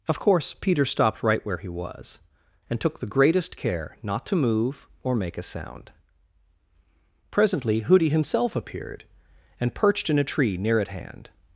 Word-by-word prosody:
Of 160 -2 0
course 185 -7 +3
Peter 175 -8 +1
stopped 110 -4 +1
right 110 -1 +2
where 95 -4 -3
he 85 - -11
was 90 0 -9 0.5
and 120 - -2
took 160 +4 -2
the - - -5
greatest 145 - +3
care 80 -4 -4
not 105 -1 -4
to - - 0
move 125 -3 0 0.2
or 130 -1 0
make 95 -7 -4
a - - -6
sound. - - -9 1.4
Presently 145 - +2
Hooty 165 +7 +5
himself 145 -6 +2
appeared - - -8 0.5
and 120 0 -2
perched 205 -3 +2
in 150 -1 +4
a - - +3
tree 130 - 0
near 110 +4 +2
at 105 - -1
hand. 95 -3 -12
120 Hz, 165 wpm, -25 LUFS, 105-160 Hz, 1.4 s, Hooty